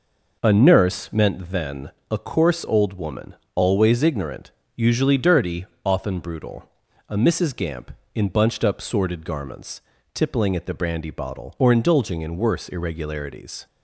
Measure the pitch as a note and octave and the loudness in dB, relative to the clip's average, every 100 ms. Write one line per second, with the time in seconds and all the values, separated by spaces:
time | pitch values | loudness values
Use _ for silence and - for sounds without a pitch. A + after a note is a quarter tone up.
0 | _ _ _ _ A2+ G2+ A#2+ C#3+ F#2 - | _ _ _ _ 4 6 8 8 4 -2
1 | - G#2+ G#2 F2+ E2 F#2 D2 C#2 C#2 _ | -6 0 0 0 -6 -4 -4 -8 -10 _
2 | _ A2 - - E3 E3 - A2 G2+ F#2 | _ -6 -2 2 2 0 0 0 0 -4
3 | D#2+ B1 - - _ - F#2 G2 A2 A#2+ | -8 -8 -12 -20 _ 0 2 4 4 4
4 | D#3+ B2+ D#2 C2 - _ _ - A#2 A#2+ | 2 0 -6 -8 -14 _ _ 0 0 2
5 | C3+ C#3 E3+ E3 F2+ E2+ F#2 _ G2 F#2+ | 2 2 4 2 2 -4 -8 _ -2 0
6 | G#2 F#2 E2+ D#2+ A#1+ G1+ - _ _ _ | 0 -4 -6 -8 -10 -14 -18 _ _ _
7 | _ G#2 C3 - E3 - E2+ B1+ - - | _ 2 2 2 -4 -2 -6 -6 -12 -20
8 | _ A2+ G2+ G#2+ A2 - G#2+ - - A2 | _ -4 0 2 0 2 -2 -2 -4 -2
9 | F#2 E2+ D#2+ D2+ C#2 G#1+ - - _ _ | -2 -4 -6 -8 -8 -12 -16 -18 _ _
10 | _ - - B2 G#2 F2+ - E2 E2+ E2 | _ -4 -2 0 0 0 -4 -4 -2 -2
11 | D#2 D2+ C2+ C2 B1 - B2 A#2 A#2 D#3+ | -6 -8 -8 -8 -14 0 4 4 4 2
12 | A2 E2+ D#2+ E2+ A2+ F2 - F2+ E2+ D#2+ | 0 -4 -4 -2 0 -2 -4 -6 -6 -6
13 | D2+ D2+ C#2+ - - - - _ | -6 -6 -8 -12 -16 -16 -18 _